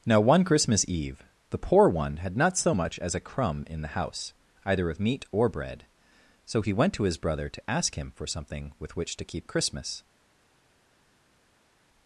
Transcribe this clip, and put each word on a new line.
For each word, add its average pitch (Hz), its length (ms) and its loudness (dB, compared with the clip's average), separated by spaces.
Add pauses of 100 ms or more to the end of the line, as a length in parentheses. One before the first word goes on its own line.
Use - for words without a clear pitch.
Now, 110 160 6
one 139 240 6
Christmas 151 440 4
eve, 73 360 -4 (280)
the - 80 -4
poor 196 280 6
one 76 300 0
had 90 180 -6
not 170 220 2
so - 160 2
much 85 300 -2
as 90 160 -2
a 87 40 -2
crumb 73 460 -4
in 80 140 -8
the 78 140 -8
house, - 380 -6 (320)
either 95 240 2
of 80 120 -4
meat 113 320 0
or 110 160 4
bread, 67 400 -6 (580)
so - 160 -2
he 101 100 0
went 139 240 2
to - 80 -2
his 87 140 2
brother 73 320 -2
to - 220 -10
ask 160 240 -2
him 69 200 -8
for 78 120 -10
something 71 520 -10
with - 160 -12
which - 220 -6
to 85 80 -10
keep - 220 -8
Christmas. - 560 -6 (2000)